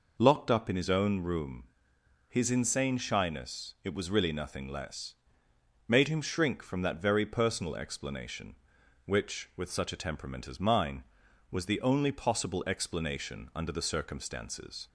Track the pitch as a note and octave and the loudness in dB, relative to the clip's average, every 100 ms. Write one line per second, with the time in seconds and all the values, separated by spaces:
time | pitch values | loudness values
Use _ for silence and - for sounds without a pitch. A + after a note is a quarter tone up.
0 | _ - A#2+ D3 - A2+ A2+ F#2 F2 F#2+ | _ 6 8 8 4 2 2 -2 2 4
1 | G#2 G2 F2 F2 C#2+ B1 C2 _ _ _ | 4 2 0 -2 -4 -10 -16 _ _ _
2 | _ _ _ B2 A#2+ B2 A#2 C3 C3 B2+ | _ _ _ 0 2 2 2 2 0 0
3 | - G#2+ F2 D2 B1 - - _ G2 D#2 | 0 2 2 -2 -8 -10 -12 _ -6 -4
4 | E2+ G#2 F2 D2+ D2 - C2+ C#2 - - | 2 4 4 0 -6 -8 -8 -8 -8 -10
5 | - - _ _ _ _ _ _ - B2 | -12 -14 _ _ _ _ _ _ 4 4
6 | C#3+ D#3+ C#3 - D3+ - - F#2 F2+ D#2+ | 4 0 -2 0 0 0 -6 -2 -2 0
7 | G2+ G#2 G#2+ - A#2 - E2+ A1 C#2+ - | 2 2 2 2 0 0 -4 -6 -8 -8
8 | C#2+ C2+ A#1+ - G1+ - _ _ _ _ | -6 -6 -8 -10 -12 -16 _ _ _ _
9 | - G2+ - - - - F2+ - F2+ - | 0 2 2 -10 -10 -8 -4 -2 -2 -4
10 | E2+ D#2 C#2 C2 B1+ C2 G2 A2+ D2+ C2+ | -6 -6 -8 -8 -10 0 4 4 2 -4
11 | - _ _ _ _ F#2 F2 G#2 B2+ C#3 | -14 _ _ _ _ -4 0 2 4 4
12 | C#3+ C3+ - A2 G2+ F#2 - G2 - F2 | 2 0 0 0 -2 -2 -2 -2 -2 -2
13 | D#2 C#2 - G#1+ B1 - E2 D#2 - D#2+ | -2 -4 -6 -10 -8 -4 -4 -2 -2 -2
14 | - C#2 - B1+ A1+ - - - - | -4 -8 -6 -8 -8 -10 -10 -12 -12